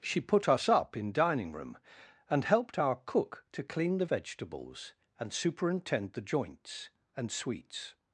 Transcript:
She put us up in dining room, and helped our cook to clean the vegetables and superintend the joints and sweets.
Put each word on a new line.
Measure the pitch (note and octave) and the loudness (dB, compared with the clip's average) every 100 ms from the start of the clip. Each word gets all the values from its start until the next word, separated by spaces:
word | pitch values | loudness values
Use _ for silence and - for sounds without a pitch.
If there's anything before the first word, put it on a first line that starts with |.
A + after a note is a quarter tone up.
She | - F3+ | -2 -4
put | - G#3 - | 4 4 6
us | B2+ - | 4 6
up | A3 - A2+ | 4 4 -4
in | G#2 | -2
dining | A#2+ E3+ D3 F2 | 2 4 2 -2
room, | D2 C2 - - - - _ _ | -8 -10 -14 -20 -20 -20 _ _
and | D3 | 0
helped | B2+ A3 A#3+ - | 4 4 4 0
our | C#3+ | 2
cook | A#2+ - A3+ - - _ | 0 0 0 0 -8 _
to | - | -10
clean | - D#3+ E3+ F#3 | -6 -2 0 0
the | |
vegetables | F3 A#2 - - F2 D2 B1+ C2 - _ _ _ | 0 -2 -2 -12 -10 -10 -10 -14 -16 _ _ _
and | A2 | -8
superintend | - E3+ E3+ F3 F3+ - B2+ G2+ | -2 -2 0 -2 -2 0 -2 -2
the | - | -8
joints | G2+ D3+ G2+ - - - - _ _ - | -2 -2 -2 -10 -14 -14 -14 _ _ -8
and | A2+ | -6
sweets. | - C3+ A2+ - - - - _ | -4 -4 -6 -8 -14 -14 -18 _